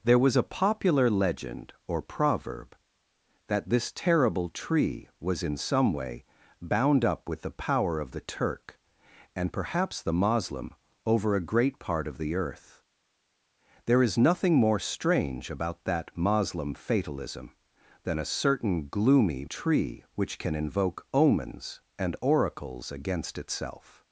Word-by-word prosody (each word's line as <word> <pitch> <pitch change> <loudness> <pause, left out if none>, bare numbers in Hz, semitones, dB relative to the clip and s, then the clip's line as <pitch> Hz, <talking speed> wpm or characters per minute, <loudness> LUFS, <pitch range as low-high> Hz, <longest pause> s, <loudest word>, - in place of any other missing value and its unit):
There 120 +1 +7
was 130 0 +4
a 130 - +5
popular 185 - +2
legend 95 - -2
or - - -2
proverb - - -2 0.7
that 105 -1 -1
this 120 0 +1
terrible 135 - +2
tree - - -1
was 90 +1 -2
in 75 -1 -2
some - - +2
way 60 -2 -7 0.3
bound 135 - +3
up - - -1
with - - -6
the - - -5
power 80 -2 0
of 75 -4 -6
the - - -8
Turk, - - -5 0.6
and 90 0 -2
perhaps 185 +2 -2
the 85 - -2
Moslem 105 +5 0 0.3
over 110 -2 +2
a 95 -4 -1
great 120 +8 +2
part 80 -3 -3
of 75 -4 -8
the 80 0 -3
earth. 95 0 -6 1.0
There 125 +2 +5
is 115 -7 +2
nothing 175 +6 +5
more 110 -5 +5
strange 65 -3 -1
about 85 +1 -5
that 85 -3 -2
Moslem 85 -5 0
fatalism 70 -5 -4 0.5
than 80 - -2
a 75 - -3
certain 100 - +1
gloomy 100 - +3
tree - - -1
which - - -3
can 80 - -2
invoke 85 +5 -2
omens - - +2 0.2
and - - -1
oracles 65 -1 0
against 80 +4 -5
itself. - - -7
95 Hz, 140 wpm, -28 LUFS, 80-120 Hz, 1.0 s, There